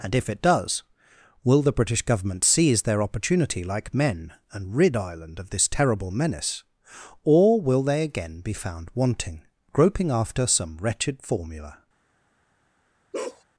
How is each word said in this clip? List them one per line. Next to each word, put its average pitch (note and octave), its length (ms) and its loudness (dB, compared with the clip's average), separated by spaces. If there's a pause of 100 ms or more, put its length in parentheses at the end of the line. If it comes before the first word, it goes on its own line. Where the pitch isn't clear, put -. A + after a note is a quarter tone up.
And G2 140 -4
if B2+ 140 0
it G#2 120 -6
does D#3 420 2 (580)
will C3+ 200 4
the C#3 180 2
British A2+ 220 0
Government F#2+ 420 -2
seize D3 380 4
their G#2 200 0
opportunity A2 640 -2
like G2 300 -6
men G2 400 -2 (180)
and G2 240 -8
rid E3 180 4
Ireland E2+ 460 -8
of F2+ 120 -12
this - 180 0
terrible G#2 420 0
menace? A#2+ 520 -4 (600)
Or G3 380 6
will C3 200 2
they C#3+ 220 0
again E2+ 380 -8
be A2 100 -6
found E2 420 -8
wanting, A#2+ 520 -2 (260)
groping E3+ 400 2
after A#2 340 0
some D#2+ 300 -2
wretched A2+ 460 -4
formula? D#2+ 640 -8 (1700)